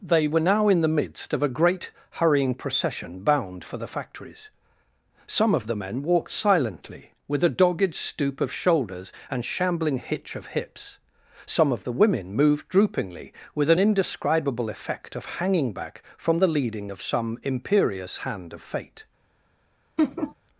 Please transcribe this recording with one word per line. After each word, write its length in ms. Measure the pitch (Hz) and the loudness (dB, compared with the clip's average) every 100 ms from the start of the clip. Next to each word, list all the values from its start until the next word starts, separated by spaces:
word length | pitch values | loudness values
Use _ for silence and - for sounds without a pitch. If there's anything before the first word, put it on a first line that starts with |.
They 240 | 160 165 151 | 2 2 4
were 120 | 160 | 2
now 280 | 165 208 214 | 4 4 4
in 140 | 180 | 4
the 140 | 160 | 4
midst 360 | 156 90 - - | 2 -2 -6 -6
of 120 | 131 | -2
a 120 | 139 | -2
great, 360 | 123 175 185 - _ _ | 2 0 0 -10 _ _
hurrying 420 | - 165 143 131 | 0 2 4 2
procession 680 | 127 135 - 160 - 87 90 | 0 -2 -2 -2 -4 -10 -2
bound 400 | 107 147 95 92 | 2 2 0 -10
for 140 | - 117 | -10 -8
the 100 | 113 | -6
factories. 640 | 147 135 - 92 - - _ _ _ _ _ _ _ - | -8 -8 -14 -14 -16 -20 _ _ _ _ _ _ _ -8
Some 260 | - 220 | 0 4
of 140 | 151 107 | 2 0
the 80 | |
men 260 | 107 95 117 | -4 -4 -4
walked 300 | 147 175 - | 2 0 0
silently, 840 | - 208 185 117 90 - - - _ - | -2 2 4 2 -4 -14 -16 -18 _ -4
with 160 | 143 | 2
a 120 | 170 | 2
dogged 380 | 120 180 170 190 | 4 2 4 -2
stoop 480 | - - - 143 135 | -2 -8 -2 -2 0
of 100 | 131 | -4
shoulders 640 | - 185 165 104 92 95 - - | 0 2 2 0 -6 -10 -16 -6
and 160 | 127 | -6
shambling 540 | 117 - 180 170 160 131 | -4 -2 -2 0 0 -2
hitch 360 | - - - | -4 -6 -6
of 220 | - - 156 | -12 -4 -6
hips; 400 | 90 - - - _ _ _ - | -6 -14 -18 -18 _ _ _ -20
some 260 | - - 151 | -4 2 4
of 120 | 120 | 2
the 100 | - | -4
women 400 | 120 220 127 90 | 2 4 4 -2
moved 340 | 107 151 147 - | 2 4 2 2
droopingly, 640 | 185 208 - 98 85 71 - - | 2 2 0 -6 -8 -14 -16 -10
with 160 | - 143 | -2 4
an 100 | 165 | 4
indescribable 920 | 208 196 - - 147 160 139 123 110 | 4 2 0 -2 0 0 0 -2 -4
effect 460 | 101 - 107 - 120 | -6 -8 -8 -8 -10
of 220 | - - | -10 -4
hanging 320 | 190 185 127 | 0 2 0
back 280 | 95 82 - - - | -4 -10 -12 -20 -4
from 220 | - 165 | 0 2
the 100 | 180 | 2
leading 440 | 156 123 104 101 | 2 0 -4 -8
of 120 | 98 | -8
some 380 | - 123 113 117 | -4 -2 -2 -4
imperious 760 | 139 131 - 202 143 95 92 - | -4 -4 2 2 2 -2 -8 -8
hand 360 | 135 101 85 | -6 -6 -10
of 80 | 82 | -14
fate. 460 | - 131 92 - - _ _ _ _ _ _ _ _ - 311 - 320 - _ | -8 -8 -8 -20 -20 _ _ _ _ _ _ _ _ 0 0 0 -8 -8 _